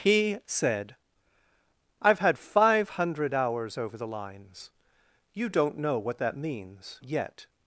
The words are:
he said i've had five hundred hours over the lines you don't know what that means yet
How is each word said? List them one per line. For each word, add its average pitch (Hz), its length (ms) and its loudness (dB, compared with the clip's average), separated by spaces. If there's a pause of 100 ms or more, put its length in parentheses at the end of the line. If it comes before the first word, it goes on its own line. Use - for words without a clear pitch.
he 208 340 4 (100)
said 104 480 -2 (1040)
i've 208 180 4
had 180 200 2
five 214 500 4
hundred 151 460 -2
hours 117 420 -2
over 113 200 -6
the 113 100 -6
lines 98 640 -12 (640)
you 233 120 -4
don't 151 300 0
know 147 220 -2
what 113 180 -6
that 120 180 -2
means 104 680 -10
yet 131 440 -8 (200)